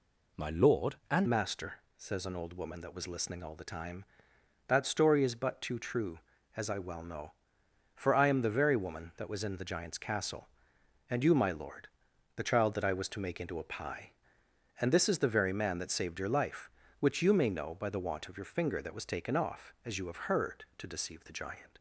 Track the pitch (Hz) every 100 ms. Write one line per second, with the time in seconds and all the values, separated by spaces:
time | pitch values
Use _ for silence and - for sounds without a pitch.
0 | _ _ _ - 76 80 135 85 113 -
1 | _ 147 190 117 98 - - - _ _
2 | - 95 92 90 85 87 80 85 85 90
3 | 85 85 - 87 80 78 - 82 85 90
4 | - _ _ _ _ _ - 131 - -
5 | 156 147 135 117 127 - - 120 - 123
6 | 101 85 _ _ _ - 107 101 92 85
7 | 85 78 76 _ _ _ _ _ _ _
8 | 135 127 143 135 113 110 147 127 92 78
9 | 82 - 110 104 104 92 92 85 85 -
10 | - 107 - - - _ _ _ _ _
11 | _ 123 147 151 98 78 71 - - _
12 | _ _ _ - 110 120 110 107 98 92
13 | 92 - 95 85 87 85 - - 76 -
14 | - _ _ _ _ _ _ - 120 165
15 | - 180 131 107 95 101 104 87 90 -
16 | 92 85 98 139 95 - - _ - _
17 | 143 - 175 208 120 85 73 85 104 98
18 | 90 76 - 92 98 - 165 80 69 -
19 | - 92 - 143 117 - - _ 123 95
20 | 90 85 - 185 92 - - - 90 -
21 | - 80 - - 69 - - _